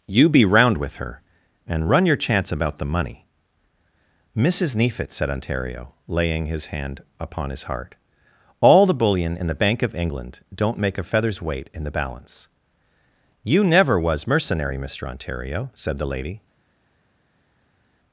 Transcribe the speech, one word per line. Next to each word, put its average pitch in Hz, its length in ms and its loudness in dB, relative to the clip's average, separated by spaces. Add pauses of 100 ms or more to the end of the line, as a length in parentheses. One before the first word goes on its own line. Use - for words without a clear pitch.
"You 123 220 4
be 135 160 6
round 107 320 6
with 69 180 -4
her, 60 260 -10 (460)
and 80 240 0
run 170 160 4
your 156 100 4
chance 101 360 -2
about 76 260 -2
the 73 80 -6
money." 73 400 -4 (1080)
"Missus 156 400 0
Neefit," 110 380 -2
said 71 180 -2
Ontario, 64 640 -6 (160)
laying 82 380 0
his 80 200 -6
hand 69 360 -8 (180)
upon 76 300 -6
his 65 140 -8
heart, 64 320 -10 (680)
"all 170 240 8
the 185 80 2
bullion 92 420 2
in 87 100 -4
the 78 140 -2
Bank 110 220 2
of 117 120 -4
England 69 460 -6 (140)
don't 107 240 -2
make 101 200 -2
a 92 60 -6
feather's 110 380 -2
weight 71 320 -6
in 78 100 -8
the 73 80 -4
balance." 67 560 -8 (920)
"You 156 200 2
never 165 380 4
was 80 260 0
mercenary, 80 520 -2
Mister 69 280 -10
Ontario," 65 680 -8
said 73 240 -6
the 73 80 -4
lady. 69 340 -6 (1700)